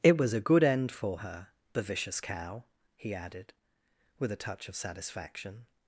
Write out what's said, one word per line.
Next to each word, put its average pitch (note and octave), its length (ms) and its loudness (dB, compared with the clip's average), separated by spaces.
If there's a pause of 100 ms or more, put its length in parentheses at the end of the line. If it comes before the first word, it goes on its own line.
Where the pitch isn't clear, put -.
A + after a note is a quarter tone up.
It E3+ 140 10
was B2+ 160 2
a A2+ 80 0
good D#3+ 240 6
end C3 300 4
for F#2+ 260 -4
her, F#2 300 -10 (240)
the A#2+ 80 0
vicious F#2+ 400 -6
cow!" F#2 460 -8 (320)
he G#2 180 -8
added, F2+ 400 -12 (640)
with A#2+ 140 -2
a G2+ 100 -8
touch - 260 -10
of F#2+ 60 -14
satisfaction. G2 920 -10 (220)